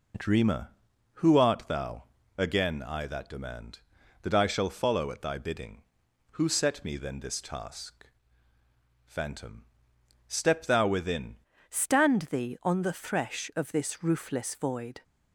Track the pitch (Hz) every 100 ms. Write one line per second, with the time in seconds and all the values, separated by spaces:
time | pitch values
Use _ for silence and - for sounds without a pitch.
0 | _ - - 107 113 69 65 _ _ _
1 | _ - 165 147 123 101 - 76 64 58
2 | - _ _ - 90 98 92 76 62 78
3 | 73 69 - 71 64 60 57 - _ _
4 | _ _ 92 104 101 - 95 - 123 107
5 | 73 62 73 71 80 73 60 52 _ _
6 | _ _ _ - 160 - 147 - 80 69
7 | 67 67 65 - - 67 57 - - _
8 | - _ _ _ _ _ _ _ _ _
9 | _ - 76 - 58 55 _ _ _ _
10 | _ _ _ - 165 160 - 120 104 95
11 | 87 82 58 58 _ _ _ - - 269
12 | 302 233 170 135 120 127 180 180 180 -
13 | - 185 117 - - - 147 156 139 -
14 | 165 165 - 131 - - 143 123 117 127
15 | _ _ _